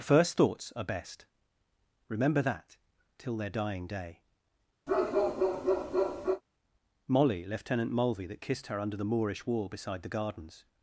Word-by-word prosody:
First 165 +4 +7
thoughts - - +3
are - - -4
best. - - -7 0.8
Remember 140 +7 +3
that 135 -3 -3 0.4
till 115 -2 -4
their 105 -2 -4
dying 105 -4 -3
day. 90 -3 -8 2.9
Molly, 130 -9 +5
lieutenant 110 +4 -2
Mulvey 120 -5 +1
that 105 - -11
kissed 135 -2 -3
her 100 -1 -3
under 105 0 -3
the 105 - -4
Moorish 110 -2 0
wall 115 -5 0
beside 100 -2 -7
the - - -9
gardens. 105 -7 -5
105 Hz, 125 wpm, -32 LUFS, 100-120 Hz, 2.9 s, First